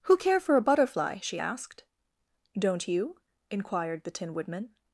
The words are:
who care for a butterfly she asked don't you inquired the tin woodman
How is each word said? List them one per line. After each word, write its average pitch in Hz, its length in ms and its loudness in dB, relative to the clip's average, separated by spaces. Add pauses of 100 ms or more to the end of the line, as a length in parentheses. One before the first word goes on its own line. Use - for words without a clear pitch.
who 370 140 6
care 381 220 2
for 311 160 2
a 254 60 6
butterfly 254 600 2
she - 180 -6
asked 165 460 -8 (760)
don't 185 300 0
you 190 300 -2 (340)
inquired 170 520 -4
the 170 80 -8
tin 165 220 -8
woodman 170 360 -8 (240)